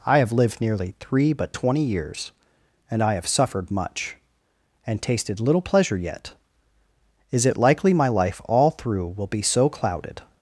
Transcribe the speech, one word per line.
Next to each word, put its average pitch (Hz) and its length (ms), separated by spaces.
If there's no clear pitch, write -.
I 131 120
have 120 140
lived 117 280
nearly 101 380
three 143 340
but 90 220
twenty 135 300
years, 95 500
and 113 120
I 107 140
have 87 120
suffered 98 440
much, - 440
and 110 160
tasted 107 380
little 151 220
pleasure 185 360
yet; - 360
is 123 140
it 131 120
likely 151 360
my 147 140
life 92 380
all 131 260
through 95 360
will 98 100
be 107 140
so 127 280
clouded? 82 520